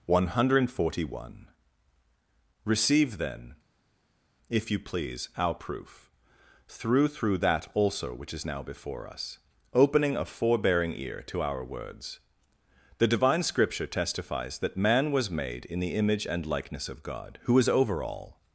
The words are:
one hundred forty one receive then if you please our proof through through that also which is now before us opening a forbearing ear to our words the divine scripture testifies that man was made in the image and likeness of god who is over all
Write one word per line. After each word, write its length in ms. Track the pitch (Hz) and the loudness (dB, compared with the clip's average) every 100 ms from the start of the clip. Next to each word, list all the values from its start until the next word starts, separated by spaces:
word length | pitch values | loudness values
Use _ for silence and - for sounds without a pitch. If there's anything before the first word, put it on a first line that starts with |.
| - | 4
one 200 | 90 90 | 2 4
hundred 440 | 117 131 135 123 | 0 2 2 2
forty 480 | - 82 82 76 58 | 0 -2 -2 -6 -8
one 300 | 58 50 - _ _ _ _ _ _ _ _ _ _ _ | -14 -18 -20 _ _ _ _ _ _ _ _ _ _ _
receive 540 | 107 107 - 147 143 95 | 0 2 4 4 2 -2
then 340 | 76 57 58 - _ _ _ _ _ _ _ _ _ | -6 -6 -16 -20 _ _ _ _ _ _ _ _ _
if 220 | 113 - | -2 0
you 80 | 101 | -4
please 500 | - 90 69 62 - - | -2 -4 -4 -6 -10 -2
our 180 | 87 | -2
proof 500 | - - 64 - - _ _ _ _ _ _ _ | -2 -6 -10 -10 -20 _ _ _ _ _ _ _
through 400 | - 113 127 147 | -6 2 4 4
through 300 | 147 107 92 | 2 0 2
that 300 | 90 80 - | 2 2 0
also 380 | 107 101 - 67 | 2 2 2 -6
which 220 | 62 - | -8 -10
is 100 | 78 | -6
now 180 | 80 69 | -6 -6
before 460 | 67 69 73 64 52 | -8 -10 -8 -8 -10
us 300 | - - - _ _ _ | -10 -12 -12 _ _ _
opening 440 | 123 139 147 147 104 | 6 6 6 2 0
a 100 | 78 | -4
forbearing 680 | - 113 117 98 87 85 | -2 2 4 4 2 2
ear 300 | 55 65 50 - | -4 -6 -8 -6
to 120 | 90 | -4
our 240 | 76 67 | -2 -4
words 560 | 64 64 52 53 - - _ _ _ _ _ _ _ _ | -6 -8 -10 -12 -14 -16 _ _ _ _ _ _ _ _
the 100 | 117 | 2
divine 340 | 110 131 165 | 4 4 2
scripture 440 | 165 - 110 - 76 | 0 2 0 0 -4
testifies 720 | - 87 - - 67 64 - | -2 -4 -4 -6 -6 -6 -4
that 180 | 87 92 | -4 0
man 360 | 104 120 151 | 2 2 2
was 180 | 139 107 | 0 0
made 340 | 80 67 62 - | -4 -4 -8 -6
in 140 | 87 | -4
the 140 | 90 | -2
image 320 | 90 104 107 - | 2 2 0 -2
and 180 | 87 | -4
likeness 460 | 78 73 - 69 - | -2 -4 -4 -10 -10
of 140 | 71 | -10
god 340 | - 60 50 - | -10 -10 -10 -8
who 140 | - 127 | 4 4
is 120 | 117 | 6
over 320 | 120 123 82 | 2 2 0
all 400 | 60 50 50 - _ | -4 -8 -12 -20 _